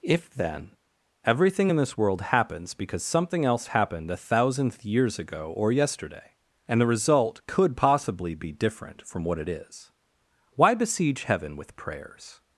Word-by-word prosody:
If 165 +1 0
then, 80 -3 -6 0.5
everything 190 - +3
in 170 - +3
this 140 -3 -1
world 100 -3 +1
happens 100 -5 0
because 90 -3 -7
something 170 -1 0
else 120 -1 +1
happened 80 0 -1
a 90 - -4
thousandth 125 +1 0
years 115 +1 +1
ago 80 +1 -9
or 105 +2 +1
yesterday, 140 - -2 0.3
and 115 0 +3
the 120 - +4
result 115 +1 +3
could 185 -9 +2
possibly 135 - +1
be 80 0 -10
different - - -5
from 85 -2 -8
what 85 -1 -2
it 75 - -7
is, - - -10 0.6
why 230 - +6
besiege 205 - 0
Heaven 75 -1 -2
with 75 - -15
prayers? - - -13
115 Hz, 155 wpm, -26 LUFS, 85-145 Hz, 0.6 s, why